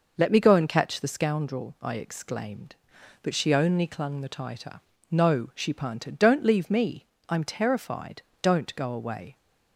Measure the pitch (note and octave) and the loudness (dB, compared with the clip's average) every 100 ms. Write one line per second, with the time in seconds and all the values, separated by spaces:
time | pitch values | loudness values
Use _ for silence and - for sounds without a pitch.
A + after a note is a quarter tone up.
0 | _ - E3+ G#3+ G#3+ F#3 D#3 E3 - - | _ -2 4 6 8 6 6 0 0 -4
1 | C#3 - D#3 D3+ C#3+ C3 A#2 - B2+ A2+ | -8 -4 -2 -2 -4 -6 -8 -10 -8 -8
2 | - - - A#2 G#2+ G2+ - - _ _ | -10 -16 -8 -8 -8 -12 -16 -20 _ _
3 | - _ - - D#3 C#3+ E3 F3+ E3+ - | -20 _ -6 -2 2 4 4 2 -2 -4
4 | C#3+ C#3+ C3+ - B2+ A#2 - - _ _ | -6 -6 -10 -10 -10 -10 -14 -18 _ _
5 | _ E3 E3+ C#3 A#2 - - - C3 A2+ | _ 2 4 2 -2 -8 -8 -4 -6 -8
6 | - C#3+ G#3+ C#4 A3 G#3+ E3 G#3 G#3 D3 | -10 4 6 6 4 2 2 -2 -2 -6
7 | _ _ - E3 D#3 - A3+ C4 - - | _ _ -4 -4 -4 -2 -2 -2 -4 -10
8 | - - _ _ F#3 F3 - - B2+ A#2+ | -10 -18 _ _ 2 2 0 -6 -6 -6
9 | A#2 G#2+ F#2 _ _ _ _ | -8 -10 -12 _ _ _ _